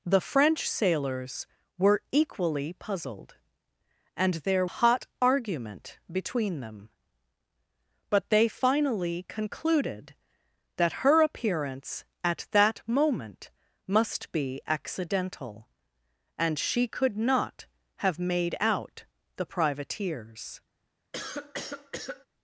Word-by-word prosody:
The 190 +2 +4
French 300 - +4
sailors 135 - 0 0.3
were 200 +3 +5
equally 175 - +1
puzzled, 170 - -7 0.8
and 185 +1 +2
there 185 +3 +1
hot 235 +7 +3
argument 200 - 0
between 190 - -2
them; 110 -3 -11 1.2
but 200 -2 +2
they 220 +1 +6
finally 230 -10 +1
concluded 220 - -2 0.6
that 170 +5 +1
her 315 +3 +8
appearance 155 - -2 0.2
at 175 -1 -1
that 210 +1 +5
moment 235 - 0 0.4
must 215 +3 +1
be 135 -4 -2
accidental, 155 - -3 0.7
and 165 -3 +1
she 245 0 +1
could 255 -2 0
not 250 +5 0 0.3
have 185 -4 0
made 175 -1 0
out 220 +2 -1 0.3
the - - -2
privateers. 145 - -3
185 Hz, 90 wpm, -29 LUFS, 150-225 Hz, 1.2 s, her